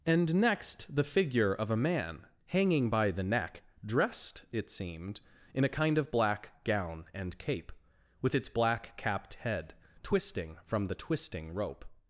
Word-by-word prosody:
And 165 Hz, 0 st, +4 dB
next 205 Hz, -7 st, +2 dB
the 145 Hz, -, +5 dB
figure 135 Hz, -, +3 dB
of 110 Hz, +2 st, -3 dB
a 110 Hz, -, +2 dB
man, 125 Hz, -, 0 dB, 0.2 s
hanging 175 Hz, -9 st, +4 dB
by 110 Hz, -2 st, +3 dB
the 95 Hz, +1 st, -4 dB
neck, 115 Hz, +5 st, -1 dB, 0.2 s
dressed, -, -, +1 dB
it -, -, -3 dB
seemed, 95 Hz, +3 st, -5 dB, 0.3 s
in 135 Hz, +1 st, +3 dB
a 140 Hz, -, 0 dB
kind 155 Hz, +1 st, +3 dB
of 155 Hz, -3 st, +1 dB
black 105 Hz, -3 st, 0 dB
gown 90 Hz, -7 st, -1 dB
and 95 Hz, -3 st, -7 dB
cape, -, -, -4 dB, 0.5 s
with -, -, +1 dB
its -, -, +2 dB
black 115 Hz, 0 st, +1 dB
capped -, -, -3 dB
head 80 Hz, 0 st, -4 dB, 0.3 s
twisting 90 Hz, -, +1 dB
from 105 Hz, -3 st, -1 dB
the 95 Hz, -1 st, -4 dB
twisting 85 Hz, -, -3 dB
rope. 100 Hz, -8 st, -5 dB
110 Hz, 160 wpm, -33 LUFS, 95-155 Hz, 0.5 s, the